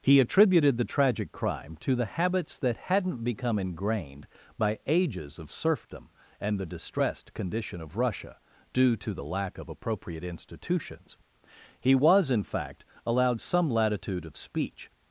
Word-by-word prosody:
He 140 +1 +8
attributed 160 - +6
the 120 - +1
tragic 135 -5 +1
crime 80 +2 -4
to 130 - +2
the 120 -1 0
habits 180 - -1
that 125 -4 0
hadn't 185 -10 0
become 120 -2 -1
ingrained 95 -6 -3 0.3
by 105 0 +1
ages 135 - 0
of - - -11
serfdom - - -3 0.3
and 105 -1 -1
the 95 - -3
distressed 80 - -3
condition 95 -2 -4
of 80 +2 -12
Russia, 120 -3 -2 0.3
due 125 -2 +5
to 105 +1 -5
the 90 - -7
lack 95 +5 -4
of - - -10
appropriate 90 -7 -5
institutions. 90 -2 -6 0.6
He 130 +1 +5
was, 160 +3 +6
in 110 -5 +3
fact, - - -6 0.2
allowed 125 0 +2
some 175 -3 +2
latitude 105 -6 0
of 80 - -12
speech. - - -5
115 Hz, 150 wpm, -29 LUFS, 95-135 Hz, 0.6 s, He